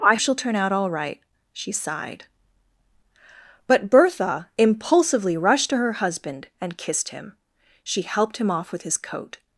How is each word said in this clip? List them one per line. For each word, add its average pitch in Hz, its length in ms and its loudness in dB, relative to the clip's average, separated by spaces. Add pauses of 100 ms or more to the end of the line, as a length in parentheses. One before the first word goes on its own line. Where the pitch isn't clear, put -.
"I 415 160 6
she'll 269 160 0
turn 247 200 -4
out 196 180 0
all 196 160 0
right," 151 320 -6 (320)
she - 180 -10
sighed. - 540 -8 (1400)
But 220 220 2
Bertha 185 680 4
impulsively 220 800 4
rushed 208 340 2
to 269 80 0
her 240 160 -2
husband 165 540 -6 (120)
and 175 180 -8
kissed - 320 -6
him. - 260 -16 (460)
She - 200 -4
helped 214 360 -2
him 214 120 0
off 170 220 -4
with 180 100 -8
his 156 160 -4
coat. - 400 -12 (200)